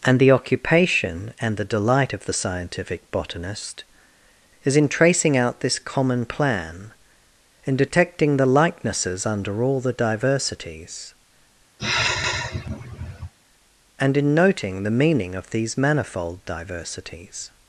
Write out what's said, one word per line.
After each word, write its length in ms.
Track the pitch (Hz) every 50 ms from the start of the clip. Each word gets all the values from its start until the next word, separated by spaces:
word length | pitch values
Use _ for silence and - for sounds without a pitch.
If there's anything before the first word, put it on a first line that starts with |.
| -
And 160 | 131 127 127
the 120 | 135 131
occupation 1040 | 135 127 - - 131 113 - - 160 170 180 170 - - - 92 85 87 101 113 - -
and 160 | - 110 107
the 80 | 104 104
delight 480 | 95 117 107 101 113 127 139 135 -
of 120 | - 101 -
the 80 | -
scientific 800 | 95 - - 101 90 90 87 85 - - 90 - 90 85 _ _
botanist 720 | - 95 80 - - 85 85 92 104 - - - - - - _ - _ _ _ _ _ _ _ _ _ _ _ _ _
is 140 | _ 143 135
in 100 | 151 151
tracing 500 | 139 - - 165 170 180 - - 165 139
out 220 | 127 123 120 - -
this 200 | - 131 - -
common 460 | _ - - 143 135 131 123 123 117
plan, 680 | - - - 147 139 117 92 82 80 80 90 101 113 - _ _ _ _ _ _ _ _ _ _ _ _ _ _
in 100 | 143 135
detecting 640 | 131 139 - - 175 175 175 - - 156 147 143
the 100 | 135 135
likenesses 800 | 131 127 143 160 175 175 - - 117 95 - - 95 90 95 -
under 340 | 113 107 101 95 104 101 107
all 200 | 123 135 139 131
the 120 | 120 131
diversities, 1200 | 117 - 120 110 110 107 131 131 139 135 - - 101 - - 87 80 80 85 - - - - - _ _ _ _ _ _ _ _ _ _ _ _ _ _ - - - - - - - - - - - - - - - - - - - - - - - - - - - - - - _ _ _ _ _ _ _ _ _ _ _ _ _
and 200 | - 139 135 135
in 160 | 143 143 147 147
noting 500 | 160 180 196 185 - - 98 92 95 98
the 60 | 107
meaning 440 | 113 123 147 165 165 123 92 90 92
of 180 | 92 - -
these 260 | - 113 113 110 -
manifold 680 | 131 135 143 151 143 113 - - 95 87 85 87 90 _
diversities. 1080 | - 87 82 87 101 90 85 78 - - - - - - 82 90 - - - - - _ _ _